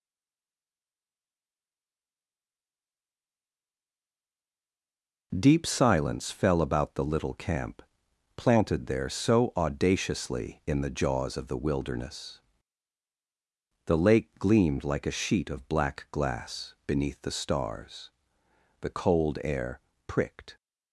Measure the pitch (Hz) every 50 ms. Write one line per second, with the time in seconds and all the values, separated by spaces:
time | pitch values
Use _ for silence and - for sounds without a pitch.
0 | _ _ _ _ _ _ _ _ _ _ _ _ _ _ _ _ _ _ _ _
1 | _ _ _ _ _ _ _ _ _ _ _ _ _ _ _ _ _ _ _ _
2 | _ _ _ _ _ _ _ _ _ _ _ _ _ _ _ _ _ _ _ _
3 | _ _ _ _ _ _ _ _ _ _ _ _ _ _ _ _ _ _ _ _
4 | _ _ _ _ _ _ _ _ _ _ _ _ _ _ _ _ _ _ _ _
5 | _ _ _ _ _ _ - 95 95 139 156 165 - - - - 139 120 98 78
6 | 71 64 57 60 - - - - - 98 87 85 78 69 78 76 76 - _ -
7 | 69 73 78 76 - 67 64 - - - 82 69 62 53 - - _ _ _ _
8 | _ _ _ _ _ _ _ - - 131 117 113 98 - 90 71 62 - 71 65
9 | 67 67 - - - - 117 117 123 - _ 87 82 76 71 69 - 90 95 87
10 | - - 76 - - - 64 62 55 60 - _ _ - 73 69 71 69 64 -
11 | 87 71 67 65 65 64 - - 64 - 67 62 64 78 71 67 65 - 64 60
12 | 62 - - - - - - - _ _ _ _ _ _ _ _ _ _ _ _
13 | _ _ _ _ _ _ _ _ _ _ _ _ _ _ _ _ _ - 87 80
14 | 87 104 113 113 - _ _ - - 95 110 110 92 78 69 64 64 71 71 73
15 | - 76 - - - - 117 95 69 - 71 65 - _ 78 78 73 69 - -
16 | - _ - 76 71 65 60 57 - - - - - - - _ _ - 76 71
17 | 71 71 69 _ - - - - - - 82 71 62 53 55 50 - - - -
18 | - - _ _ _ _ _ _ _ _ _ _ _ _ _ _ - 73 _ -
19 | - 101 87 82 78 76 67 71 - 76 71 65 60 62 64 - _ _ _ _
20 | _ - - - - - _ - - - - _ _ _ _ _ _ _